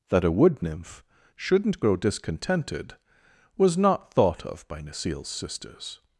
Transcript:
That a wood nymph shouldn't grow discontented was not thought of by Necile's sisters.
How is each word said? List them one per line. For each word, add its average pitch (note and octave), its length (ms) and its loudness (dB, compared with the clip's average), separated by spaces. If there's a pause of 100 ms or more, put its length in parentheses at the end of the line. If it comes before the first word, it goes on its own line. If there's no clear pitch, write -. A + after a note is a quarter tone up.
That F#2 140 4
a E2+ 80 4
wood A#2+ 300 4
nymph E2+ 420 -10 (320)
shouldn't G3+ 460 0
grow G2+ 160 4
discontented F#2+ 960 -4 (640)
was F3+ 200 4
not F#3+ 360 0
thought F2+ 320 2
of - 220 -12
by D2+ 140 -12
Necile's D2 460 -8
sisters. - 720 -12 (200)